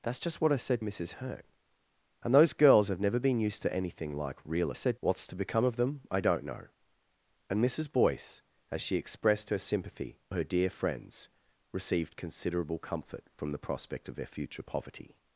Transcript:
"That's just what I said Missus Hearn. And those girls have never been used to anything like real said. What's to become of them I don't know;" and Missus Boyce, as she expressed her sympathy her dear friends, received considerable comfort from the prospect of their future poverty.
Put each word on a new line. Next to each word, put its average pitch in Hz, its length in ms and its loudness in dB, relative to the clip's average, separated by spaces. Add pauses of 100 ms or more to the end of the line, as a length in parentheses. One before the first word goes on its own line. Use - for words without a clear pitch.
"That's 120 160 -2
just - 220 -4
what 156 100 4
I 147 40 4
said 123 260 0
Missus 101 320 -4
Hearn. 127 280 -8 (800)
And 117 120 2
those 156 200 8
girls 117 360 8
have 90 100 0
never 104 180 2
been 123 220 2
used 107 240 -2
to - 100 0
anything 82 420 -4
like 71 300 -6
real 80 260 0
said. 117 280 0
What's - 280 0
to 95 80 -10
become 110 280 0
of 120 120 0
them 135 340 -2
I 95 100 0
don't 87 240 2
know;" 60 220 -8 (840)
and 104 140 0
Missus 127 240 0
Boyce, 101 560 0 (300)
as 82 100 -4
she - 140 0
expressed - 540 0
her 101 100 0
sympathy 90 580 -4 (140)
her 90 120 0
dear 90 260 2
friends, 60 580 -6 (440)
received 90 440 -2
considerable 82 640 -4
comfort - 460 -8 (100)
from 76 160 -6
the 71 100 -8
prospect - 460 -8
of 64 80 -12
their 67 100 -6
future - 380 -8
poverty. - 560 -10 (160)